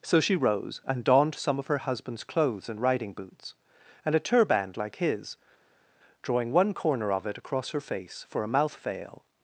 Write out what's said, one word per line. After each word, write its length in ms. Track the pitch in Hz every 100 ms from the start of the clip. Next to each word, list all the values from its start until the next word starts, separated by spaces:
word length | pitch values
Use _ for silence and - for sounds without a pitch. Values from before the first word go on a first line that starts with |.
So 160 | - 165
she 160 | 151
rose 460 | 185 127 104 104 -
and 180 | - 131
donned 320 | 117 131 151
some 240 | 156 - 139
of 80 | -
her 120 | 143
husband's 440 | - 127 - 117
clothes 460 | - - 147 104 104
and 120 | 107
riding 320 | 127 127 107
boots, 420 | 92 95 - - - _ _ - - 160
and 100 | 151
a 40 |
turband 560 | - 240 190 107 95 92
like 180 | 107 -
his, 400 | 170 107 107 - _ _ _ _ _ _ _ _
drawing 320 | - 123 117
one 200 | 147 208
corner 380 | - 165 131 107
of 140 | 95
it 120 | 104 -
across 340 | - 135 -
her 100 | 147
face 460 | - 101 90 - -
for 140 | 127
a 60 | 107
mouth 260 | 135 151
veil. 480 | - 110 95 90 - _ _